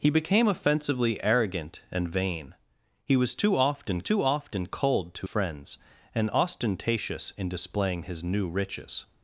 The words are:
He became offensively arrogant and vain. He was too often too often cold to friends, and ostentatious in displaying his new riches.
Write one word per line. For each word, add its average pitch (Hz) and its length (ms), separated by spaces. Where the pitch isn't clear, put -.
He 151 80
became 185 380
offensively 147 720
arrogant 98 600
and 90 180
vain. 85 460
He 135 100
was 127 200
too 208 200
often 131 460
too 208 200
often 135 440
cold 107 480
to - 140
friends, 82 540
and 110 160
ostentatious 117 1040
in 95 100
displaying 90 560
his 85 200
new 92 260
riches. - 560